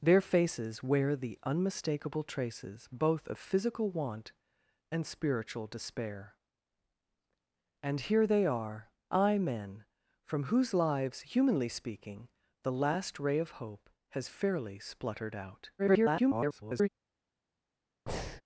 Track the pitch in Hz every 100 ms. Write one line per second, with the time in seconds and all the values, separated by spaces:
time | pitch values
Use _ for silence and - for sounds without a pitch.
0 | 151 190 - 180 170 - 113 113 131 139
1 | 139 143 123 - 139 156 190 - - 147
2 | 151 156 151 - 120 - 110 107 - 123
3 | 156 160 - - - 190 226 233 214 170
4 | 135 110 - _ _ _ _ _ _ 165
5 | 156 - 151 123 110 120 110 113 - -
6 | 110 101 98 _ _ _ _ _ _ _
7 | _ _ _ _ _ _ _ _ 143 143
8 | - 220 220 208 180 117 110 110 - _
9 | _ 185 202 208 175 117 101 104 _ _
10 | _ _ - 147 139 233 247 180 160 143
11 | 135 - - 240 269 170 120 - - 101
12 | 107 101 120 _ _ _ 131 127 143 175
13 | 190 - 143 147 165 - 113 104 _ _
14 | _ 135 127 - 196 180 110 101 - -
15 | 123 104 110 107 95 101 - - 196 196
16 | 226 156 262 113 147 - 107 117 104 _
17 | _ _ _ _ _ _ _ _ _ _
18 | - - - -